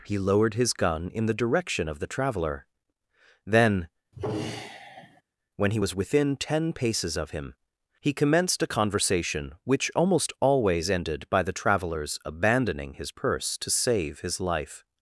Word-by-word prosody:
He 105 - -3
lowered 100 +3 +3
his 120 -1 +3
gun 85 -3 -1
in 110 +4 -3
the 110 - +2
direction 120 - 0
of 75 -2 -7
the - - -6
traveler; 85 - -3 0.8
then, 105 -4 +4 1.7
when 100 +1 +1
he 110 - 0
was 100 -2 0
within 140 +9 +1
ten 160 +5 -1
paces 110 - -1
of - - -5
him, 70 -4 -9 0.5
he 145 - +1
commenced 160 +5 +3
a 160 - -1
conversation 90 - +1
which 135 +2 +1
almost 165 -1 +3
always 125 -10 +3
ended 90 -3 -2
by - - +4
the - - -6
traveler's 85 -7 0
abandoning 80 - 0
his - - -8
purse - - -2
to - - -5
save - - +2
his 90 -1 -4
life. 85 -4 -4
105 Hz, 150 wpm, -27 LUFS, 85-130 Hz, 1.7 s, then